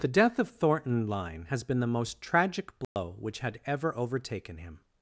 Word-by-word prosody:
The 145 Hz, -, +3 dB
death 225 Hz, -, +6 dB
of 245 Hz, -, +3 dB
Thornton 150 Hz, -, +2 dB
Lyne 85 Hz, -5 st, -5 dB
has 125 Hz, -4 st, -2 dB
been 130 Hz, -3 st, +1 dB
the 120 Hz, -, +2 dB
most 120 Hz, -1 st, -1 dB
tragic 180 Hz, +3 st, +2 dB
blow 100 Hz, -8 st, -6 dB
which 110 Hz, 0 st, -6 dB
had 120 Hz, -3 st, -4 dB
ever 145 Hz, 0 st, -1 dB
overtaken 120 Hz, -8 st, -4 dB
him. 80 Hz, -1 st, -15 dB
120 Hz, 190 wpm, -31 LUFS, 105-150 Hz, -, death